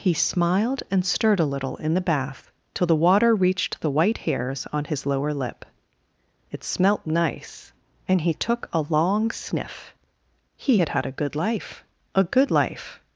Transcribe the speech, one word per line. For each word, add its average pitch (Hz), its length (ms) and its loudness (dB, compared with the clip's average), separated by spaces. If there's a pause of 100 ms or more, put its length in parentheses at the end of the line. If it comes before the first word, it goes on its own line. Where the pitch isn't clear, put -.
He 175 140 2
smiled 190 720 0
and 185 160 2
stirred 214 340 2
a 160 60 4
little 135 300 -2
in 156 180 0
the 185 80 2
bath 139 480 -4 (240)
till 180 140 0
the 160 80 4
water 196 400 4
reached 185 460 0
the 160 80 0
white 165 300 2
hairs 131 520 -2
on 147 140 -2
his - 200 -4
lower 139 280 0
lip. 139 320 -6 (880)
It - 100 -10
smelt 196 420 0
nice! - 680 -4 (340)
And 185 140 2
he 160 120 2
took - 380 -4
a 156 180 0
long 185 400 2
sniff: - 640 -6 (640)
He 247 220 2
had 175 140 4
had 135 180 -2
a 135 100 -6
good 143 180 -2
life, 185 480 -4 (300)
a 190 100 4
good 262 280 2
life! - 500 0 (160)